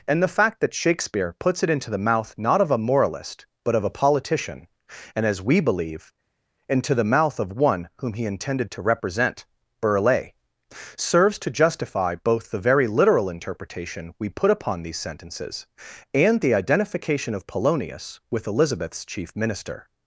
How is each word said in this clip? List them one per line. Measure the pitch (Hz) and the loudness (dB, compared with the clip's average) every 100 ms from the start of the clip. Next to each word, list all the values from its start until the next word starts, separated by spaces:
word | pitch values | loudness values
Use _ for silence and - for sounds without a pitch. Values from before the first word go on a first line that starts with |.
| - | 0
And | 156 | 0
the | 180 | 2
fact | - 220 - | 2 0 2
that | 147 | -2
Shakespeare | - 170 170 - 104 87 - | 0 0 0 -2 -2 -2 0
puts | 180 175 | -2 0
it | 165 | 0
into | 147 123 | 0 -2
the | 101 | 0
mouth | 107 113 107 | 2 2 0
not | - 113 185 | -4 2 2
of | 175 | 4
a | 123 | 2
moralist | 113 139 101 78 - - - _ | 2 4 2 0 -12 -16 -20 _
but | - | 0
of | 110 | 0
a | 98 | 0
politician, | - 139 147 - 156 - 67 82 _ _ - - | 2 4 4 0 -4 -4 -12 -18 _ _ -20 -6
and | - 110 | 0 0
as | 92 | 0
we | 98 180 | 2 4
believe, | 143 90 82 78 - _ _ _ _ _ - | 4 0 -2 -8 -14 _ _ _ _ _ -2
into | 131 - | 0 2
the | 123 | 0
mouth | 107 135 160 - | 4 4 2 -2
of | 95 104 | -6 2
one | 143 92 85 _ | 2 2 -4 _
whom | 127 | -8
he | 107 | -4
intended | 113 98 - 135 113 | -4 -4 -4 -4 -4
to | - | -2
represent | 95 117 95 92 120 - - _ _ _ | 0 0 -2 -2 -2 -4 -20 _ _ _
Burleigh, | 107 101 107 120 - _ _ _ _ - - - | 0 4 4 2 -2 _ _ _ _ -20 -18 -10
serves | - 170 196 202 | 2 4 4 0
to | 156 | -8
justify | 127 160 - - 101 90 | 2 2 2 -4 -2 -2
both | 87 117 117 - | 0 0 0 -2
the | 104 | -2
very | 107 139 120 | 2 4 2
literal | 110 202 156 95 | 2 4 4 0
interpretation | 85 95 90 92 - 85 - 82 - | -6 -10 -10 -10 -10 -10 -10 -14 -8
we | 104 | -8
put | - 196 | 0 2
upon | 208 - 90 | 2 -2 -4
these | 82 82 | -6 -8
sentences, | - 78 87 - - - - _ - - _ | -10 -12 -14 -12 -10 -10 -16 _ -20 -20 _
and | 135 190 233 | 2 4 4
the | 143 | 2
identification | 104 - 160 208 175 - 147 - | 2 2 0 0 -4 -2 -2 -2
of | 101 - | -6 -6
Polonius | 95 120 160 85 - - - _ | -2 0 0 -4 -10 -14 -18 _
with | 117 110 | -4 -2
Elizabeth's | 107 156 101 82 - | 0 0 0 -6 -8
chief | - - 85 | -12 -10 -8
minister. | 104 113 98 - - - _ | -4 -4 -4 -8 -12 -14 _